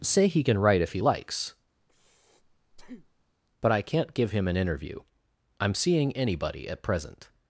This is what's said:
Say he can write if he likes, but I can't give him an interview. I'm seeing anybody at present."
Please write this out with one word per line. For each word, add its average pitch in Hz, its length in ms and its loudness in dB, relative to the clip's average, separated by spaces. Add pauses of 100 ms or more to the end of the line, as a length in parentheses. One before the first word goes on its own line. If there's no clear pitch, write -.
Say 196 260 2
he 165 160 2
can 117 140 4
write 98 240 6
if 82 120 -2
he 90 80 -4
likes, - 560 -2 (2000)
but 113 120 2
I 104 100 2
can't - 320 -2
give 117 180 0
him 98 160 0
an 90 80 0
interview. 80 440 -4 (600)
I'm 101 140 0
seeing 156 420 0
anybody 92 520 -4
at - 140 -10
present." - 480 -6 (200)